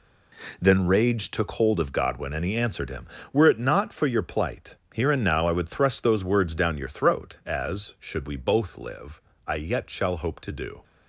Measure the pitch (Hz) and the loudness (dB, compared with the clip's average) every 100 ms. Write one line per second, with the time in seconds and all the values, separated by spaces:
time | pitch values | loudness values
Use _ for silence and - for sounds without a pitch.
0 | _ _ _ - - - 92 95 90 98 | _ _ _ -18 -16 2 4 6 6 4
1 | 120 120 - - 104 - 110 95 71 69 | 4 2 -2 -2 -4 2 2 4 0 -2
2 | 65 64 69 76 87 110 120 - 65 60 | -2 -2 -6 -4 -2 -2 -2 -2 -6 -8
3 | 57 - - 139 156 110 127 165 214 - | -12 -18 -2 6 6 6 2 0 0 -2
4 | 143 117 92 - 82 55 - - _ - | 0 0 0 -2 -2 -4 -18 -20 _ -2
5 | 135 139 98 80 85 85 80 - 139 - | 0 2 2 2 2 0 -2 0 2 2
6 | 120 107 92 101 87 82 85 76 67 - | 2 2 2 2 2 0 -2 -2 -8 0
7 | 151 - - - - 73 67 101 104 - | 0 0 -8 -18 -6 -4 -4 -6 -8 -12
8 | - - 71 69 64 110 104 - 58 50 | -8 -8 -6 -4 2 2 0 -10 -12 -12
9 | 64 78 _ _ - 78 78 120 - - | -14 -18 _ _ -6 -4 -2 -4 -4 -2
10 | 92 87 85 - - 69 58 - _ _ | -2 0 -4 -6 -10 -8 -10 -10 _ _